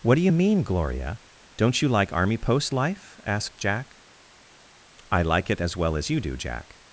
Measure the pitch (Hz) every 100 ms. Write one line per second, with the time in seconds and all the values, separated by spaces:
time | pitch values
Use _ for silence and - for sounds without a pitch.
0 | 117 139 185 165 190 208 117 90 73 64
1 | 65 104 - - - - 110 127 147 110
2 | 98 82 92 113 - 127 - 131 143 196
3 | - - - 104 - - 101 104 131 -
4 | - - - - - - - - - -
5 | - 95 82 82 - 104 87 90 82 78
6 | - 156 82 64 - 58 - - -